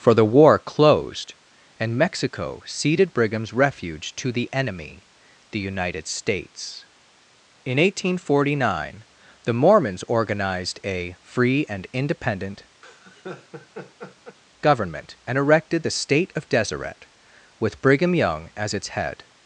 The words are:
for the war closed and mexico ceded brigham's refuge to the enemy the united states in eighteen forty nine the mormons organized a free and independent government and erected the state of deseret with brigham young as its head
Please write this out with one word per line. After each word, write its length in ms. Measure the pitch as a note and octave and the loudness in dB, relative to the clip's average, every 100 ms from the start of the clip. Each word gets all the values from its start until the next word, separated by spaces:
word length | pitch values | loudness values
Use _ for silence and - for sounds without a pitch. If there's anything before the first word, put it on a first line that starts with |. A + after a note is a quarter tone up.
for 140 | - | 6
the 100 | A2 | 6
war 320 | G#2+ C3 D#3 G#2 | 6 8 8 8
closed 760 | - - D3+ G2+ B1+ - - - _ _ _ _ | 2 4 4 4 0 -10 -14 -18 _ _ _ _
and 160 | A2+ | -4
mexico 680 | A#2 C#3 - C3 - D2 - | 0 0 0 -6 -6 -8 -10
ceded 480 | - - D3 E3 F3+ | -12 -4 -2 0 0
brigham's 400 | - A2 A2 A2 | 2 0 -2 -4
refuge 640 | A2+ C#3 - F2 D#2 - - | 0 0 0 -10 -10 -12 -8
to 160 | C3 | -4
the 160 | A#2+ A#2 | -4 -4
enemy 560 | C3 C3 F2+ F2+ - _ _ _ _ _ | -4 -6 -8 -14 -20 _ _ _ _ _
the 60 | A2 | -6
united 500 | G2 G2 F2+ E2 - | -6 -4 -6 -6 -10
states 760 | - - F#2+ - - - - - _ _ _ _ _ _ _ C3 | -6 -4 -4 -6 -16 -16 -16 -20 _ _ _ _ _ _ _ -4
in 120 | B2+ | 2
eighteen 380 | F#3 - F#3 F3+ | 2 0 -4 -4
forty 480 | - C#3+ C#3+ D3 | 0 0 2 0
nine 400 | A#2+ E2+ C#2+ - - _ - _ | -2 -2 -6 -14 -20 _ -20 _
the 80 | - | -4
mormons 500 | A#2 D#3 G#3+ A#2+ F#2 | 2 4 4 2 -6
organized 760 | - A#2 A2 G2+ G2 F#2 F#2 - G#2 | -2 -2 0 -2 -2 -4 -6 -8 -6
a 300 | F#2 F2 F2+ | -6 -8 -12
free 460 | - - B2 C3+ D3+ | -8 0 2 0 -2
and 180 | G2 F2+ | -8 -8
independent 720 | B2+ C#3+ - C3 G2 G2 G2 _ _ - - - - F#3 D3 _ D#3 - G#3 C3 _ F#3+ _ - _ _ _ | -6 -6 -4 -4 -4 -8 -12 _ _ -20 -20 -20 -18 -16 -16 _ -20 -18 -18 -18 _ -20 _ -20 _ _ _
government 560 | D3+ C3 F#2 D2 - - | 2 2 0 -6 -14 -14
and 120 | - C3 | -4 0
erected 480 | C#3+ D#3 - E3+ | 4 4 4 -2
the 80 | A#2+ | -2
state 420 | - - C#3+ F#3 | -4 0 0 0
of 140 | - - | -8 0
deseret 600 | B2 G#2+ C#2+ C2+ - - _ _ - _ _ | 0 0 -4 -8 -12 -20 _ _ -20 _ _
with 240 | A2 - | -4 0
brigham 320 | C3+ C#3 F3+ | 2 4 2
young 340 | E3+ G2 D#2 E2 G#2 | 2 0 -2 -10 -8
as 160 | G#2 | -6
its 160 | G2+ - - | -6 -6 -6
head 280 | D#2 - - _ | -6 -8 -18 _